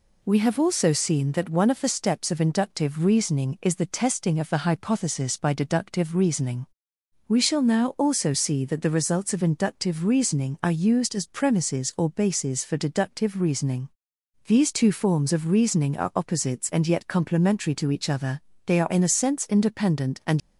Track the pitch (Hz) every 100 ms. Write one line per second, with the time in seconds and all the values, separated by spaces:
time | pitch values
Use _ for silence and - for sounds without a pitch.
0 | _ _ - 208 226 240 330 - 170 147
1 | - 151 139 156 170 160 214 262 269 -
2 | 202 151 - 165 160 175 202 - 147 151
3 | 175 220 - 143 131 156 190 170 175 -
4 | 254 - 180 156 160 160 165 165 - 220
5 | 165 - 131 - 147 143 139 - - -
6 | 160 175 185 143 127 123 131 _ _ _
7 | _ _ - 226 - 311 247 226 247 -
8 | 285 277 160 135 - 143 135 156 160 160
9 | 151 170 196 180 175 156 196 _ 190 160
10 | 180 262 240 147 135 143 175 160 196 240
11 | 240 208 - - 277 208 - 135 131 -
12 | 165 - 208 170 139 127 - 151 151 175
13 | 196 - 214 190 175 139 139 127 131 _
14 | _ _ _ _ - 226 302 - 226 -
15 | 208 165 139 170 160 208 233 175 139 147
16 | 90 - - 165 135 127 - 156 160 175
17 | - 185 160 170 180 208 165 143 147 143
18 | - 135 135 139 - - - 175 165 180
19 | 180 - 254 285 - 208 214 - 202 147
20 | 131 - - 156 _